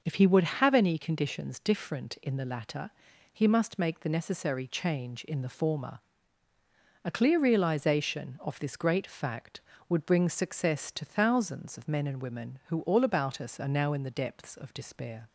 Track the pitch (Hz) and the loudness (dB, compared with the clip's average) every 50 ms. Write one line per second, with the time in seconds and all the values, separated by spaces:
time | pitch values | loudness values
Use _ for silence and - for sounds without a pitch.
0 | _ 160 - - 196 185 185 190 175 - - - 269 277 262 247 208 180 165 156 | _ -6 4 6 6 8 8 6 4 4 2 4 4 6 6 6 6 4 2 0
1 | - - 160 151 147 135 - - 143 135 127 - _ - 214 - - - - 131 | -2 -2 0 0 0 -2 -2 -6 -8 -8 -10 -4 _ 0 0 0 -2 -8 -8 -8
2 | 127 120 - - - 143 135 135 131 127 123 120 107 - - 139 147 - _ _ | -6 -10 -12 -8 -6 -4 -4 -2 -4 -4 -6 -8 -8 -8 -10 -10 -10 -10 _ _
3 | _ - - _ _ _ _ - 220 214 220 226 214 - - - 175 165 165 _ | _ -20 -20 _ _ _ _ 2 4 4 6 4 2 0 -2 -2 -2 -2 -2 _
4 | - 151 156 165 - - 185 - - 156 135 131 131 123 - - - 180 156 135 | -4 -2 -2 -2 -2 -4 -6 -4 -2 -2 -2 -2 -4 -6 -8 -4 -2 -2 -2 -2
5 | 123 123 120 117 - - 156 139 127 127 - - 165 160 156 147 123 - - - | -4 -8 -10 -10 -8 -6 -4 -4 -4 -6 -4 -2 -2 -2 -2 -2 -6 -8 -10 -14
6 | _ _ _ _ _ _ _ _ _ _ _ _ _ _ _ _ _ _ _ _ | _ _ _ _ _ _ _ _ _ _ _ _ _ _ _ _ _ _ _ _
7 | _ 170 - - 226 285 339 339 285 254 233 202 180 165 156 143 - 156 147 151 | _ -6 0 2 4 4 4 4 4 4 4 4 4 2 0 2 2 2 2 2
8 | 147 - - - 143 135 127 - - 175 - - 151 139 - - - 170 165 190 | 0 -2 -6 -8 -10 -10 -12 -8 -8 -8 -6 -6 -8 -8 -6 0 0 2 2 0
9 | 196 - - - - 131 113 117 _ - - - _ _ - - - _ 175 165 | -2 -6 -8 -6 -6 -4 -6 -6 _ -16 -20 -20 _ _ -20 -20 -4 _ -2 -2
10 | - - 180 175 180 170 - - 185 - - - - 170 156 139 - - _ - | 2 4 4 4 4 2 0 -2 -4 -4 -4 -2 0 0 0 0 -4 -10 _ -12
11 | 151 - - - 208 233 247 254 214 - 127 - - - - - - - 151 147 | -12 -4 0 2 2 4 4 2 0 -2 -6 -10 -10 -12 -14 -10 -4 -2 -2 0
12 | 143 143 135 131 131 123 120 120 117 120 131 131 _ - 170 165 - - 185 233 | 0 -2 -4 -4 -6 -6 -6 -8 -8 -10 -12 -14 _ -6 -6 -4 0 2 4 4
13 | 254 240 - 156 139 135 - - 127 120 - - - 139 139 143 147 147 147 139 | 4 4 2 0 0 -2 -4 -6 -10 -10 -8 -6 -4 0 0 2 2 0 0 -2
14 | 135 131 120 - 131 - - - - - - - 143 127 _ - 123 - - - | -4 -6 -4 -4 -4 -4 -6 -12 -20 -20 -16 -16 -16 -14 _ -14 -14 -14 -12 -12
15 | 123 120 113 113 117 - | -10 -10 -10 -14 -16 -18